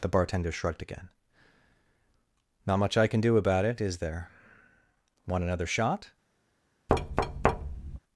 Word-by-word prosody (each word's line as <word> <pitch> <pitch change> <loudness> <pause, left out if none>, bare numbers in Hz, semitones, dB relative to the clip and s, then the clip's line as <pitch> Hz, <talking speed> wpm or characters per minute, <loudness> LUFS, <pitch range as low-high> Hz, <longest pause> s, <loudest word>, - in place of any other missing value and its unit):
The - - -2
bartender 90 -2 +1
shrugged - - -4
again. - - -13 1.6
"Not 95 -1 +2
much 100 +2 +1
I 110 - +8
can 110 0 +1
do 115 0 +5
about 95 -1 +3
it, 120 +2 -1
is 95 -5 -3
there? 85 +2 -7 1.0
Want 90 0 -1
another 90 -1 -2
shot?" - - 0
95 Hz, 120 wpm, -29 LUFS, 90-105 Hz, 1.6 s, I